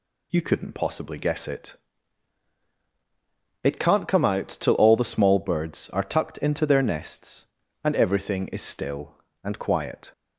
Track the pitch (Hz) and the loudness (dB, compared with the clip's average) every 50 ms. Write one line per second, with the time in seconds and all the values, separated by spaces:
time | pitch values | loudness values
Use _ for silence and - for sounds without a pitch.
0 | _ _ _ _ _ _ - 175 - - - 80 - - - - - 80 - - | _ _ _ _ _ _ -2 -2 2 0 0 0 0 -10 -4 -4 -4 -4 -4 -6
1 | 71 76 78 73 - 85 80 - - 76 71 - - - - _ _ _ _ _ | -8 -8 -8 -2 -2 -2 0 0 -2 -4 -4 -8 -10 -16 -18 _ _ _ _ _
2 | _ _ _ _ _ _ _ _ _ _ _ _ _ _ _ _ _ _ _ _ | _ _ _ _ _ _ _ _ _ _ _ _ _ _ _ _ _ _ _ _
3 | _ _ _ _ _ _ _ _ _ _ _ _ - 139 - - - 170 190 208 | _ _ _ _ _ _ _ _ _ _ _ _ 0 0 0 2 0 2 2 2
4 | 185 - - 180 143 107 95 98 - - - - - 127 113 - 104 110 113 107 | 0 0 2 2 2 2 2 0 -2 -4 -4 0 2 2 4 6 6 6 6 6
5 | 120 - - - 104 98 98 95 - - 87 78 80 82 - - - - - 98 | 4 0 2 4 4 4 4 2 2 -2 -2 -2 -2 -4 -4 -6 -6 -2 -4 -4
6 | 95 - - 156 - - - - - 147 147 - 156 139 143 135 135 110 82 76 | -4 0 0 -2 -2 -2 -6 -4 -2 -2 0 -2 2 2 2 2 2 0 -2 -4
7 | - - - - - - - - - _ _ _ _ _ _ _ - 151 151 123 | -6 -8 -10 -8 -8 -10 -10 -10 -12 _ _ _ _ _ _ _ -4 -2 2 2
8 | 117 90 98 95 - - 98 92 92 - - 107 - - - - - 69 71 71 | 2 2 2 -2 -2 -2 -4 -4 -4 -4 -2 0 0 0 0 -2 -4 -6 -6 -6
9 | 73 - _ _ _ _ _ _ - 101 104 - - - 92 80 73 65 - _ | -8 -12 _ _ _ _ _ _ -8 -8 -6 -4 0 0 0 0 0 -6 -10 _
10 | - - _ _ _ _ _ | -14 -18 _ _ _ _ _